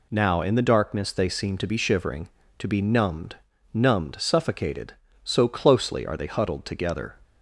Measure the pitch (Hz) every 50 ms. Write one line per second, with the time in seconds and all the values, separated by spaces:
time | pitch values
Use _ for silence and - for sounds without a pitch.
0 | _ _ 110 107 104 95 87 85 80 92 107 123 123 123 117 107 104 - - 104
1 | 98 - - - 95 92 - - - 98 98 95 - 92 107 113 - - 110 90
2 | - 78 65 73 82 - _ _ _ _ _ _ - 98 104 101 98 104 117 120
3 | 107 95 78 80 87 - - - _ _ _ _ _ _ - 113 120 131 113 92
4 | 80 69 62 - - - - 165 - - - - 98 78 67 60 60 - - _
5 | _ _ _ _ - - - - 120 120 - - - 156 131 117 - - - 65
6 | - - 78 76 76 - - - 107 90 76 71 - - - - 90 85 82 73
7 | 57 58 - _ - _ _ _